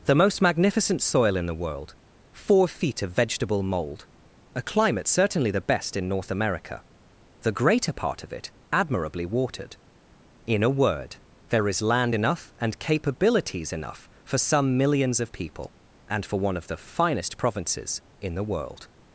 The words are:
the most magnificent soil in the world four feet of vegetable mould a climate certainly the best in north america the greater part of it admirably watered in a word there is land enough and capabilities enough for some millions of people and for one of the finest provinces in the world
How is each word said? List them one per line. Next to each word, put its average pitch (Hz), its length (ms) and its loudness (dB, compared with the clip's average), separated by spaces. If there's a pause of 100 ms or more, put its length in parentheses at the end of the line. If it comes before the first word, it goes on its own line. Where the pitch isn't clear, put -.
the 139 120 4
most 185 260 4
magnificent 180 640 2
soil 113 340 2
in 87 80 0
the 82 140 -4
world 76 340 -6 (380)
four 190 380 4
feet - 320 -4
of 95 100 -4
vegetable 107 520 0
mould 87 440 -4 (480)
a 123 60 -4
climate 190 460 0
certainly 180 440 2
the 95 160 -2
best - 300 -2
in 92 100 -2
north 95 240 -2
america 92 520 -4 (580)
the 107 180 -2
greater 170 320 2
part - 320 -6
of - 80 -14
it - 200 -12 (200)
admirably 92 540 -2
watered 117 500 -4 (720)
in 107 160 2
a 117 60 6
word 101 480 0 (320)
there 107 180 2
is 98 140 0
land 120 340 2
enough 117 460 -2
and 113 200 -2
capabilities 156 920 0
enough 76 340 -8 (160)
for - 140 -4
some 135 400 2
millions 135 420 2
of 117 140 -4
people - 400 -10 (340)
and 104 200 -4
for 104 120 -2
one 95 200 0
of 82 80 -8
the 80 100 -6
finest 156 640 -2
provinces - 640 -4 (180)
in 87 140 -6
the 98 100 -4
world 85 460 -6 (240)